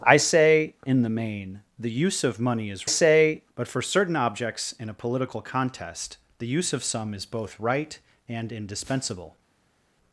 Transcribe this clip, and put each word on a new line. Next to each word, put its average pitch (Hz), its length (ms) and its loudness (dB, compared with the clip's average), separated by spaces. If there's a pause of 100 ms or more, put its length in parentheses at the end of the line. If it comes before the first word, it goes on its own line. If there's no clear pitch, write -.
I 131 140 8
say 156 560 4 (120)
in 131 180 4
the 113 60 0
main 104 500 -6 (180)
the 117 140 -6
use 160 320 -2
of 113 160 -2
money 113 320 -2
is 95 180 -8
say; 156 560 4 (140)
but 120 120 -6
for - 140 -4
certain - 340 0
objects 117 640 -2
in 110 80 -10
a 107 120 -12
political 123 420 0
contest - 800 -4 (180)
the 117 80 -6
use 151 300 0
of 123 80 -4
some 107 320 -4
is 95 100 -10
both 110 340 -8
right 131 400 -2 (300)
and 113 240 -6
indispensable. 104 840 -6 (760)